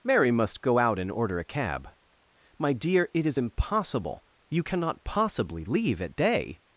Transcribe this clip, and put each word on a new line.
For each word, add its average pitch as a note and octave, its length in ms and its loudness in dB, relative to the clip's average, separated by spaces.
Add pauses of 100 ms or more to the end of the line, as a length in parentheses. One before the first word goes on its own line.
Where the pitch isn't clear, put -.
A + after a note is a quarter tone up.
Mary G#3+ 280 6
must A2+ 300 2
go B2 180 4
out A#2 180 4
and F#2 140 -4
order F#2+ 280 -2
a E2+ 40 -4
cab!" D2+ 460 -6 (680)
"My C#3+ 160 0
dear, F3 400 2
it D#3+ 120 0
is C#3+ 120 0
impossible! B2 880 -2 (260)
You E3 140 0
cannot E3+ 400 -4
possibly F2+ 600 -4
leave B2 360 -2
at E2+ 160 -6
day. F3 440 -2 (160)